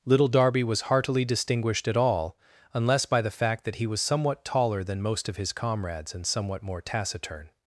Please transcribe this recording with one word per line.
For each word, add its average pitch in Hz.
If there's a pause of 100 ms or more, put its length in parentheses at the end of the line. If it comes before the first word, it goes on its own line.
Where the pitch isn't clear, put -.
Little 135
Darby 127
was 113
heartily 131
distinguished 117
at 110
all, 101 (380)
unless 120
by 120
the 110
fact 113
that 107
he 117
was 107
somewhat 147
taller 110
than 98
most 107
of 92
his 98
comrades 92
and 90
somewhat 98
more 92
taciturn. 82 (200)